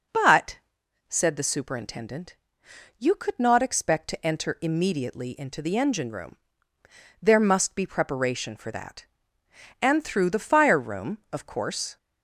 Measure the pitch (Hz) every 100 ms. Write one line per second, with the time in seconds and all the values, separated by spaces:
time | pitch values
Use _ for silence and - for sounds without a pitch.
0 | _ 453 392 156 - - _ _ _ _
1 | _ - 165 147 139 147 - 127 104 123
2 | 107 131 180 _ _ _ _ - - _
3 | 262 403 - - 240 240 262 - - 156
4 | - - 160 160 - - 165 160 190 151
5 | 123 - 127 - 135 - 151 208 285 196
6 | 120 104 73 - _ _ _ _ _ -
7 | - _ 185 220 208 190 - - 190 -
8 | 160 135 127 123 - 107 113 104 95 -
9 | _ _ _ _ _ - - _ 254 311
10 | - - - 220 - 302 294 160 113 101
11 | 110 214 _ 151 - 120 104 - - -
12 | _ _